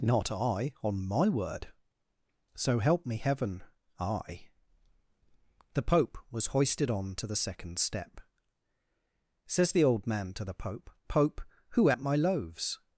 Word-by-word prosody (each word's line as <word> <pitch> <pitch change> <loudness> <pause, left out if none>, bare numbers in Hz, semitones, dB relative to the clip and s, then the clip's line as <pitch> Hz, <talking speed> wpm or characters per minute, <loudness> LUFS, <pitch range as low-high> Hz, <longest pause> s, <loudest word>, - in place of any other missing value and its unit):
"Not 115 -3 +2
I, 125 +3 -2
on 100 -3 -3
my 165 - +2
word! 210 - -4 0.8
So 120 -2 +2
help 165 +10 +2
me 115 -3 -4
Heaven, 110 -8 -3 0.4
I!" - - -6 1.3
The - - 0
Pope - - +2
was 115 -1 +3
hoisted 140 +1 +3
on 95 -4 -3
to 110 - -4
the 105 - -6
second 90 -4 +1
step. - - +1 1.3
Says 180 -1 +5
the 175 -4 +4
old 120 -8 +2
man 100 -4 -4
to 105 - -7
the 95 -3 -9
Pope: - - -10 0.2
"Pope! 150 0 +1 0.3
who 225 -12 +5
ate 125 - +2
my 140 +1 -1
loaves?" 150 - 0
115 Hz, 145 wpm, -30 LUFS, 100-145 Hz, 1.3 s, Says